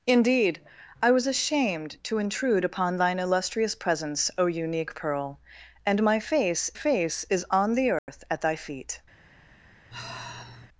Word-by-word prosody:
Indeed, 240 -8 +4 0.4
I 235 - +7
was 255 +1 +3
ashamed 245 - 0
to 220 - -2
intrude 205 -1 +1
upon 180 0 -1
thine 180 0 +2
illustrious 185 +4 0
presence, 155 -4 -1
O 180 -1 +2
unique 165 -1 -3
pearl, 140 -2 -5 0.5
and 205 +1 +2
my 215 0 +4
face 215 - 0
face 210 - -1
is 185 -2 0
on 195 +4 +3
the 260 0 +2
earth 140 -2 -4
at 165 - -2
thy 160 -1 +1
feet." 145 -4 -9
185 Hz, 135 wpm, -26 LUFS, 165-225 Hz, 0.5 s, I